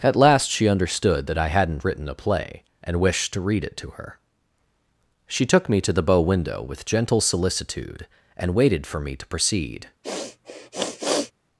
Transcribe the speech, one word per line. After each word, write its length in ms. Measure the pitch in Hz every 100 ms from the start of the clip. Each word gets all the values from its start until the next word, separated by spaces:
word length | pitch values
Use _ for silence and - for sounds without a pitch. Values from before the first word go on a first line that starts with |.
At 120 | 127
last 340 | 127 143 139 -
she 180 | - 107
understood 600 | 98 87 - 104 73
that 120 | 71 80
I 100 | 80
hadn't 360 | 90 87 76
written 240 | 95 - 73
a 80 |
play, 480 | 69 101 90 - - _ _
and 200 | - 87
wished 320 | 92 82 -
to 80 | 98
read 220 | 92 104
it 120 | - -
to 140 | -
her. 260 | - - - _ _ _ _ _ _ _ _ _ _ _
She 180 | -
took 220 | 127 185 -
me 140 | 101
to 100 | -
the 100 | 90
bow 200 | 80 92
window 420 | 80 95 80 -
with 220 | 62 76
gentle 360 | - 110 117 117
solicitude, 880 | - 92 92 - - - 50 - - _ _ -
and 180 | 90
waited 320 | 92 135 85 69
for 140 | 80
me 140 | 71 67
to 100 | -
proceed. 640 | - - 104 64 53 - _ - - - - - - - - - - 285 285 277 _ _